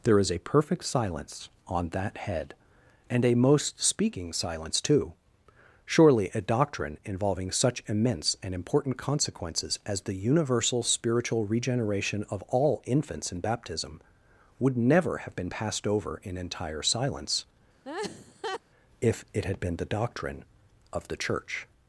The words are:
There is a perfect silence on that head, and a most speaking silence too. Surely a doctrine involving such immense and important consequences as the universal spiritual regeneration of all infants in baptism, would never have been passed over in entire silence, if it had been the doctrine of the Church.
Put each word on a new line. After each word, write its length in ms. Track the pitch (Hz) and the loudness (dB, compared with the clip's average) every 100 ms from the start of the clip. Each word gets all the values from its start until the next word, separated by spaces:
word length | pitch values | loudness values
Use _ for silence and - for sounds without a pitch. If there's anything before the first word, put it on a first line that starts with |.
There 160 | - 101 | 6 6
is 120 | 98 | 4
a 80 | 85 | -2
perfect 440 | - 143 151 175 | 2 0 2 -4
silence 640 | - 135 104 78 73 - - _ - | -2 -2 -2 -4 -10 -14 -18 _ -6
on 220 | 87 85 | -4 -2
that 280 | 95 98 - | -4 -6 -6
head, 380 | - 82 69 - _ _ _ _ _ | -6 -6 -6 -14 _ _ _ _ _
and 160 | 123 | 2
a 120 | 123 | 4
most 440 | 120 127 147 - - | 6 6 6 2 0
speaking 540 | - - 220 98 85 | -2 2 -2 -2 -6
silence 480 | - 90 80 80 - | -4 -4 -6 -4 -2
too. 320 | - 147 82 - _ _ _ _ - _ | 4 4 4 -10 _ _ _ _ -20 _
Surely 460 | - - 160 120 95 | 0 8 8 8 2
a 80 | 113 | -2
doctrine 560 | 98 117 143 - 76 76 | 0 2 2 0 -6 -6
involving 460 | - 92 101 92 92 | -8 -2 0 0 -2
such 320 | - 123 - | 2 2 0
immense 500 | - 107 117 85 - - | -2 2 2 2 -2 -4
and 140 | 95 | -6
important 420 | 92 92 147 135 123 | -8 0 0 0 -4
consequences 800 | - 147 - - 87 - 82 - | -2 0 -2 -4 -6 -6 -4 -6
as 160 | - 101 | -4 -4
the 140 | - | -4
universal 680 | 95 107 160 139 120 - 123 | -4 2 2 4 2 2 0
spiritual 640 | 117 - 117 117 - 117 | 0 0 2 0 0 -2
regeneration 800 | 104 113 127 123 107 101 - 104 104 | 0 0 0 0 0 0 -2 -4 -4
of 100 | 101 - | -8 -2
all 340 | 127 147 113 | 2 2 0
infants 460 | - 135 - 78 - | 0 0 0 -8 -6
in 100 | 87 | -4
baptism, 600 | 98 120 - 80 73 78 _ _ _ _ _ _ | -2 -4 -4 -8 -8 -12 _ _ _ _ _ _
would 200 | 127 120 | 0 2
never 400 | 120 170 156 76 | 4 4 2 -4
have 160 | - | -6
been 160 | - 90 | -6 -6
passed 360 | - 110 - 107 | -4 -4 -2 0
over 340 | 104 80 78 | 0 -2 -10
in 140 | 104 92 | -8 -8
entire 440 | 87 - 82 78 | -8 -8 -6 -4
silence, 600 | - 113 131 69 73 - - _ _ _ 262 339 415 - - - 403 381 _ _ _ _ | -2 0 -2 -4 -4 -4 -6 _ _ _ -10 -6 -6 -8 -20 -10 -8 -8 _ _ _ _
if 240 | 117 - - | 0 0 -6
it 140 | 110 90 | -6 -4
had 120 | 95 | -4
been 180 | 90 85 | -4 -4
the 100 | 85 | -4
doctrine 580 | 107 117 - 69 69 - _ _ _ _ | -2 -4 -4 -8 -10 -16 _ _ _ _
of 160 | - - | -10 -8
the 80 | 80 | -6
Church. 500 | - 98 - - - _ | -2 -2 -4 -12 -12 _